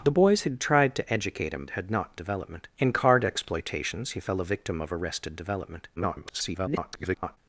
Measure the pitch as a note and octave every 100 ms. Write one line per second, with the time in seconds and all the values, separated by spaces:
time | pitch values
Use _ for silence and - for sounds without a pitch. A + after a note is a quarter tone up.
0 | D3 C#3+ G3 G3+ D#3 B2+ - D3 C#3 -
1 | - A2 G2 - D#2+ C#2+ C#2+ - F#2 G#2+
2 | - - F2 G2 - E2 - - C3 -
3 | C3 B2 G#2+ - - E2 - D#2 D2 E2
4 | - F#2+ - F#2 F2+ G2+ - E2+ D#2 E2+
5 | E2+ - D#2+ D#2+ F2 G2 - E2+ - -
6 | F#2+ D#2 - - - F2 F#2+ D3+ - -
7 | F#2+ F#2 E2+ -